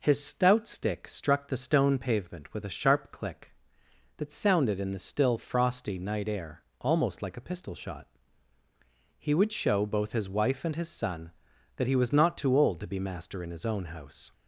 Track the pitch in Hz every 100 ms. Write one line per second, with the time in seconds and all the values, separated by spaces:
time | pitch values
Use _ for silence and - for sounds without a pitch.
0 | - 135 - - 180 220 220 - 110 87
1 | - - - 139 - 127 - 143 139 135
2 | 127 110 92 - - 107 95 - 135 143
3 | - - 98 - - _ _ _ _ _
4 | _ - 147 - 208 180 123 95 98 92
5 | - - 135 113 - 123 123 123 - 92
6 | 95 107 101 101 80 78 _ _ 127 165
7 | 113 - 98 120 - 175 - 85 - 73
8 | - _ _ _ _ _ _ _ _ _
9 | _ _ - 147 214 - - 101 104 104
10 | 104 117 95 98 110 131 165 156 165 -
11 | 101 82 80 _ _ _ _ - 127 131
12 | 123 147 170 - 131 131 139 85 87 95
13 | 98 87 - 95 85 85 117 107 85 80
14 | 73 - - _